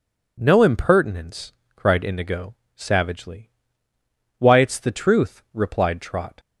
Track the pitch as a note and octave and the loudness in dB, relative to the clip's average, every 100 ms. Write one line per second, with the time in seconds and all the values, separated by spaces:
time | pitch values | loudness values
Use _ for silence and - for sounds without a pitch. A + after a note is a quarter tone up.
0 | _ _ _ - A#2 G3+ G#3 A2+ - F#3 | _ _ _ -4 4 6 4 2 2 2
1 | G2+ F2+ E2 - - _ _ _ G#2 F2 | 0 -8 -12 -16 -20 _ _ _ 0 0
2 | G2+ F2+ F2 F2 F#2+ _ _ _ - G2 | -2 -8 -6 -8 -10 _ _ _ -2 -2
3 | F2 E2+ - F#2 A2 _ _ _ _ _ | -2 -8 -14 -20 _ _ _ _ _ _
4 | _ _ _ _ A#2+ B2+ C3 - B2 - | _ _ _ _ 4 6 4 -4 -8 -4
5 | - A3 C3 _ _ A2 G2+ - F2+ F2 | 0 0 0 _ _ -6 -4 -2 -2 -4
6 | - F#2 E2+ _ _ _ | -8 -10 -10 _ _ _